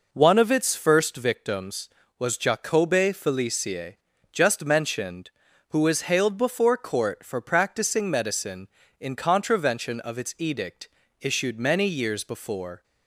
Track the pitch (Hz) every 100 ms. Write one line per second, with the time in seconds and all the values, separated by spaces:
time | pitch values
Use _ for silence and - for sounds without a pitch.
0 | _ 127 151 208 220 262 - - - 156
1 | 156 - 120 107 - 98 95 - - _
2 | _ _ 123 107 127 110 - 160 165 185
3 | 190 190 156 131 120 - 107 90 85 -
4 | _ _ _ - 185 - 147 151 151 -
5 | 95 90 - _ _ _ _ 156 156 156
6 | - 180 208 196 247 - 233 247 - 131
7 | 107 - - 127 - 170 196 - 208 220
8 | 202 135 107 - 104 92 98 _ _ _
9 | 135 131 165 190 - 220 147 117 - 117
10 | 117 117 120 - 165 131 90 _ - _
11 | _ _ 139 - 131 110 127 175 202 156
12 | 113 104 - 113 - 98 90 87 _ _